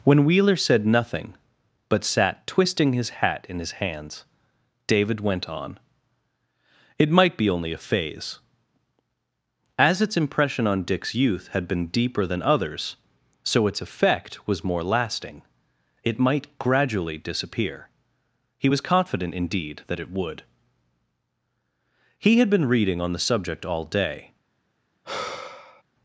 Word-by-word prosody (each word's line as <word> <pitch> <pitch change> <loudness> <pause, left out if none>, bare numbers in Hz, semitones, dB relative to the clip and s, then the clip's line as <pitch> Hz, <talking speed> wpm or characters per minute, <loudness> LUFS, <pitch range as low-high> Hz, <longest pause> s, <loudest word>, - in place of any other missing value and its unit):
When 145 +1 +7
Wheeler 195 +5 +6
said 110 -10 +3
nothing, 120 +2 +1 0.5
but - - +1
sat - - +1
twisting 180 -7 +3
his 120 -2 -1
hat - - -1
in 90 - -8
his 85 - -6
hands, 75 -6 -7 0.6
David 105 +1 +2
went 100 -3 -2
on. - - -9 1.2
It 150 +1 +4
might 180 -1 +6
be 110 -2 +2
only 85 -3 -2
a 80 - -5
phase. - - -4 1.4
As 180 +7 +5
its 215 -2 +1
impression 145 -5 +1
on 100 -2 +1
Dick's 90 -1 -3
youth 115 -6 0
had 95 -2 -3
been 85 -2 -2
deeper 120 +2 0
than 90 0 -4
others, - - 0 0.5
so 110 -3 +3
its 100 - -3
effect - - -1
was 100 -6 -2
more 90 -3 -2
lasting. 115 +5 -2 0.6
It 115 0 -2
might 145 +3 0
gradually 125 - 0
disappear. - - -5 0.7
He 135 - +2
was 140 0 +2
confident, 180 - 0
indeed, 90 -4 -4
that 85 0 -4
it 85 - -10
would. 95 -1 -6 1.7
He 225 +3 +5
had 245 - +5
been 200 -8 +4
reading 105 -8 +2
on 90 0 -2
the 85 - -5
subject 90 -9 -1
all 80 - -3
day. - - -3
110 Hz, 135 wpm, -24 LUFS, 90-140 Hz, 1.7 s, When